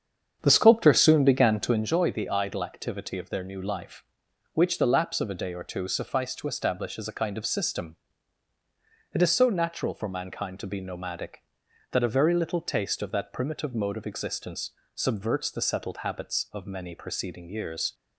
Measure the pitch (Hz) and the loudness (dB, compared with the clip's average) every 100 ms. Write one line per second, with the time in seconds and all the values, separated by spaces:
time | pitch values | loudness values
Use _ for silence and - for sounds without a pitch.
0 | _ _ _ _ 143 - 220 226 156 127 | _ _ _ _ 2 8 8 10 6 8
1 | - 156 135 131 120 107 - 110 110 170 | 6 8 6 6 4 4 2 0 2 0
2 | 165 107 104 101 101 98 87 - - 101 | 0 -2 -2 -2 -2 -4 -6 -6 -6 -6
3 | - 92 87 98 92 95 95 92 - - | -6 -8 -4 -6 -4 -6 -4 -4 -8 -20
4 | _ _ _ _ _ - 175 - 123 135 | _ _ _ _ _ 2 2 2 4 4
5 | 165 - 113 92 92 87 - 98 95 - | 2 -2 -4 -2 -4 -6 -6 -4 -4 -4
6 | 117 131 127 - 147 - 98 92 98 - | -2 -2 -4 -6 -6 -2 -2 -2 -6 -6
7 | 104 - 110 101 - - - - 82 78 | -8 -4 -4 -2 -4 -2 -2 -4 -8 -12
8 | _ _ _ _ _ _ _ _ _ _ | _ _ _ _ _ _ _ _ _ _
9 | _ 160 170 - 254 185 165 - 113 85 | _ 0 2 4 4 4 -2 -2 -4 -2
10 | 101 92 92 - 98 92 95 98 92 90 | -4 -4 -6 -6 -8 -6 -6 -4 -4 -6
11 | 92 87 87 - _ _ _ _ _ 127 | -6 -6 -8 -12 _ _ _ _ _ 0
12 | 120 127 156 175 170 175 - 120 98 - | 2 4 4 4 0 -2 0 -2 -2 -4
13 | 98 104 - - 135 151 - 120 101 104 | -2 -2 -4 -4 -4 -4 -4 0 0 -2
14 | 104 - 104 - 92 85 - _ _ - | -6 -6 -6 -6 -8 -8 -10 _ _ -4
15 | - 104 107 139 - - - 101 - - | -2 0 0 -2 -2 -4 -2 -2 -4 -6
16 | 104 - - - - 104 95 95 90 85 | -6 -6 -6 -6 -4 -8 -8 -8 -8 -8
17 | 90 - 92 87 85 107 87 82 - _ | -8 -6 -6 -8 -8 -6 -6 -4 -6 _
18 | _ | _